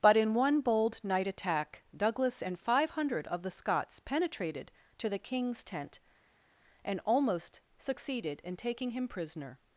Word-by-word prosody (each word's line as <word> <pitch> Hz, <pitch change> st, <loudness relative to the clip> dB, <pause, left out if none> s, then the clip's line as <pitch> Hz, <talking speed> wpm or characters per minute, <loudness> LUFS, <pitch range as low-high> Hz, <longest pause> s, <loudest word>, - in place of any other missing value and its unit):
But 210 Hz, +1 st, +10 dB
in 220 Hz, 0 st, +5 dB
one 280 Hz, +5 st, +5 dB
bold 225 Hz, -3 st, +3 dB
night 190 Hz, -1 st, +2 dB
attack, 170 Hz, -6 st, -2 dB
Douglas 250 Hz, +4 st, +1 dB
and 180 Hz, -1 st, -3 dB
five 265 Hz, -, +3 dB
hundred 290 Hz, -, -1 dB
of 175 Hz, 0 st, -3 dB
the 190 Hz, -, -4 dB
Scots -, -, -1 dB
penetrated 245 Hz, -, -2 dB, 0.3 s
to 220 Hz, -, -1 dB
the 200 Hz, -1 st, -2 dB
king's 250 Hz, 0 st, -3 dB
tent, -, -, -6 dB, 0.8 s
and 195 Hz, -2 st, -2 dB
almost 220 Hz, -7 st, +2 dB, 0.2 s
succeeded 245 Hz, -, -3 dB
in 180 Hz, +1 st, -7 dB
taking 240 Hz, +4 st, -3 dB
him 250 Hz, +1 st, -2 dB
prisoner. 155 Hz, -, -8 dB
220 Hz, 155 wpm, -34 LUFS, 180-255 Hz, 0.8 s, But